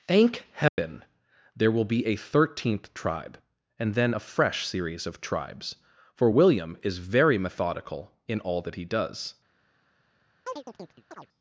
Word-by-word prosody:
Thank 225 +6 +5
Heaven! 85 - -1 0.5
There 110 0 +4
will 115 0 +2
be 115 +3 0
a 110 -1 +1
thirteenth 115 0 0
tribe, - - -6 0.4
and 110 -2 -2
then 120 0 +3
a 110 - -1
fresh - - 0
series 85 -2 -4
of - - -9
tribes, - - -6 0.4
for 120 - +4
William 115 - +5
is 95 -3 -3
very 105 - +4
methodical 90 -1 -5
in 110 -2 -3
all 90 -2 -3
that - - -9
he 90 - -9
does!" - - -4
110 Hz, 130 wpm, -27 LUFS, 90-125 Hz, 0.5 s, Thank